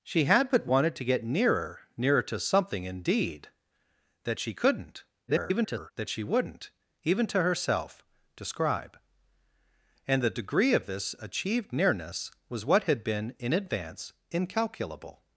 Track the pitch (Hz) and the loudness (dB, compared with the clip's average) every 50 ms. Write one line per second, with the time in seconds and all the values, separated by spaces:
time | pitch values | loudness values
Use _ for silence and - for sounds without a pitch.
0 | _ - - 170 147 139 190 240 277 175 - - - 120 127 135 147 165 165 - | _ 0 2 2 4 6 6 4 4 4 2 0 4 4 4 4 4 2 0 -2
1 | 127 117 127 117 113 113 131 180 247 233 135 87 82 78 - - - _ _ - | 0 0 0 0 0 -2 0 2 2 2 2 2 0 -4 -10 -14 -20 _ _ 0
2 | 120 135 143 127 - - 117 98 - - - 202 185 - - 92 90 92 92 92 | 2 4 4 2 2 0 -4 -4 0 2 2 2 2 2 -4 -4 -4 -4 -6 -4
3 | 87 - 214 240 180 87 76 73 - - _ _ _ _ _ _ _ _ _ _ | 0 0 2 2 0 -2 -4 -10 -16 -20 _ _ _ _ _ _ _ _ _ _
4 | _ _ _ _ _ 120 113 - - 113 98 - - 262 262 185 82 76 - - | _ _ _ _ _ -4 -4 -2 -4 -6 -4 2 2 2 2 2 -6 -12 -14 -18
5 | - _ _ _ _ - 139 170 175 - 190 214 220 - - 95 82 - _ - | -20 _ _ _ _ 0 0 0 0 0 0 0 0 -2 -2 -8 -8 -10 _ -8
6 | 110 - - 113 104 113 190 254 180 95 - - - - _ _ _ _ _ _ | -6 -6 -4 -6 -2 0 0 0 0 -2 -10 -14 -18 -20 _ _ _ _ _ _
7 | _ 156 180 208 233 220 - 196 165 180 175 - - - 110 90 76 - - - | _ 0 0 2 0 0 0 0 2 2 0 0 0 0 0 0 0 -6 -12 -20
8 | _ _ _ _ _ _ _ - 98 - - - 165 151 120 82 - - - - | _ _ _ _ _ _ _ -12 -10 -10 -4 -2 0 0 0 -2 -4 -10 -20 -20
9 | _ _ _ _ _ _ _ _ _ _ _ _ _ _ _ _ _ _ _ _ | _ _ _ _ _ _ _ _ _ _ _ _ _ _ _ _ _ _ _ _
10 | _ - 135 135 123 113 101 127 104 95 139 170 233 277 247 139 - - 95 101 | _ 0 2 4 4 2 0 0 -6 0 2 2 4 4 2 2 0 -2 -4 -4
11 | - - - - 113 101 - - - 185 220 247 208 - 120 139 185 190 120 90 | -4 -6 -8 -8 -10 -8 -8 -6 -4 -2 -2 -2 -4 -4 -2 0 2 2 2 0
12 | 80 82 87 - - - - _ _ _ 123 110 101 127 175 214 - - 147 110 | -4 -8 -8 -10 -10 -12 -16 _ _ _ -8 -6 2 4 2 4 4 2 0 0
13 | 104 117 107 104 107 117 - _ 123 120 143 196 202 180 - 95 85 80 87 - | 0 -2 -2 -2 -2 -6 -8 _ -2 0 0 0 0 -2 -4 -4 -4 -6 -10 -12
14 | - - _ _ _ _ - 175 185 185 - 226 226 226 - - 107 82 78 76 | -14 -16 _ _ _ _ -2 -2 -2 0 0 -2 -2 -2 -2 -6 -6 -6 -6 -10
15 | - 85 - _ _ _ _ | -12 -14 -14 _ _ _ _